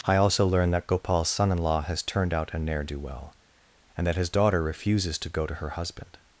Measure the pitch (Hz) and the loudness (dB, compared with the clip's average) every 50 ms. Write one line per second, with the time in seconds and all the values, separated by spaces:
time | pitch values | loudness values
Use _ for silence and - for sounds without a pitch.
0 | - - 95 95 101 101 - - 101 92 90 90 90 87 87 87 - - 92 90 | 2 2 4 4 4 4 4 4 2 4 4 4 4 4 2 0 0 0 -2 -2
1 | - - 92 85 82 - - - 101 101 92 85 82 80 80 80 76 - 85 - | 0 0 0 2 2 0 2 2 2 2 2 0 0 0 0 0 -2 -4 -6 -4
2 | - - - 101 92 87 85 80 78 - - 82 78 80 78 73 73 71 73 71 | -6 -4 -2 0 0 0 0 -2 -4 -4 -4 -4 -4 -2 -2 -4 -4 -6 -8 -8
3 | 71 67 65 62 67 73 - _ _ _ _ _ _ _ _ _ _ _ _ - | -8 -10 -10 -12 -14 -16 -18 _ _ _ _ _ _ _ _ _ _ _ _ -2
4 | 85 85 85 92 90 82 - 98 104 107 95 87 80 78 78 - - 104 104 104 | -2 0 0 0 -2 0 2 4 4 4 4 2 0 -2 -4 -2 0 0 2 2
5 | 92 85 78 - - 76 - 82 78 - 69 - 78 76 - 87 85 - - - | 0 -2 -4 -6 -8 -4 -4 -4 -4 -4 -4 -6 -8 -8 -6 -6 -8 -8 -10 -12
6 | - - - - _ _ _ _ | -16 -18 -20 -20 _ _ _ _